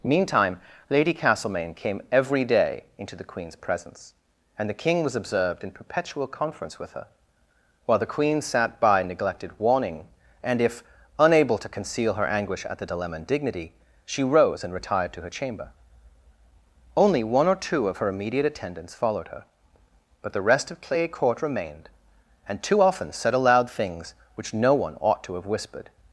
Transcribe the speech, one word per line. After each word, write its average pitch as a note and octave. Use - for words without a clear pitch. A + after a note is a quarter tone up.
Meantime, A#2+
lady D3+
Castlemaine G2
came G2+
every C3
day F#2
into G2+
the F2+
queen's E2+
presence, -
and G#2+
the G#2
king E3+
was C3
observed F#2+
in G2
perpetual -
conference D#3
with -
her, -
while A2
the G#2+
queen D3+
sat A#2
by G2+
neglected; F#2
warning G#2+
and B2
if, A#2+
unable D3+
to -
conceal G#2+
her G2+
anguish F#2+
at -
the G2+
dilemma F2
and D#2+
dignity, A#2+
she -
rose C3
and F2+
retired F2+
to F2
her F2
chamber, B2
only E3+
one B2+
or F#3+
two D3
of F#2
her G#2+
immediate G#2+
attendants F2+
followed G#2+
her, -
but -
the G#2
rest A#2+
of E3+
clay E3
court C3
remained, F2
and G2+
too G3+
often F#3
said A#2
aloud B2
things F2
which -
no A#2
one F#2
ought -
to F#2
have F2+
whispered. -